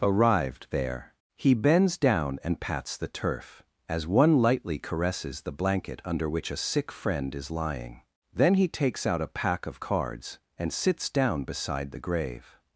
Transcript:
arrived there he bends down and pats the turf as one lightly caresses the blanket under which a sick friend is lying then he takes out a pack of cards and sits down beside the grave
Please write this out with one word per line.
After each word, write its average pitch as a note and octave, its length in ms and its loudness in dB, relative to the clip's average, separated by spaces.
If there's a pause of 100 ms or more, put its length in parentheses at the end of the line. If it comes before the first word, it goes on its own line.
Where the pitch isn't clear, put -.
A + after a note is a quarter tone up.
arrived G2+ 680 2
there B1+ 420 -4 (240)
he C3+ 160 4
bends D#3+ 440 4
down D#2 460 2
and E2 160 0
pats - 380 -6
the D#2+ 120 -6
turf - 560 -6 (260)
as E2 180 -2
one C3+ 340 6
lightly A2+ 380 0
caresses E2 640 -4
the D#2 100 -6
blanket F2+ 540 -2
under D#2+ 240 -2
which D#2 220 -4
a D2 60 -6
sick - 340 -4
friend C#2+ 440 -2
is C#2+ 160 -8
lying C2+ 500 -6 (320)
then D#3 220 4
he F#3+ 120 4
takes - 380 -2
out F2 160 0
a D#2 60 -2
pack - 400 -2
of D2 140 -10
cards A#1+ 600 -4 (200)
and E2+ 140 -2
sits - 360 -2
down G2 360 0
beside C#2 460 -6
the B1+ 80 -10
grave C2+ 600 -4 (160)